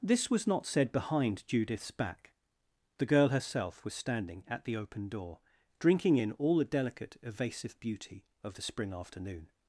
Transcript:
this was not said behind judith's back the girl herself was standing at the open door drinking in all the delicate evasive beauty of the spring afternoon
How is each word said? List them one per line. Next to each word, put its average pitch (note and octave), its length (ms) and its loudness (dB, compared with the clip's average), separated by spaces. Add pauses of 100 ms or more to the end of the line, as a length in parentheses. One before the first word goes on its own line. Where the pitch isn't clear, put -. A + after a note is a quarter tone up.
this A#3+ 280 2
was A3+ 160 2
not G3 180 2
said C3+ 260 2
behind C3 540 0
judith's A2+ 460 -2
back - 400 -6 (680)
the C#3 80 0
girl C#3+ 240 6
herself B2 560 -2
was G#2+ 80 -6
standing G2 540 -4
at A#2+ 180 -8
the A#2 100 -2
open G#2 340 -6
door F#2 320 -8 (360)
drinking F3 400 6
in A2 180 2
all D#3 220 2
the D3+ 80 4
delicate - 580 -4
evasive A#2+ 600 -6
beauty G2+ 440 -8 (160)
of G2+ 120 -10
the - 80 -14
spring G2 320 -6
afternoon F2+ 580 -10 (160)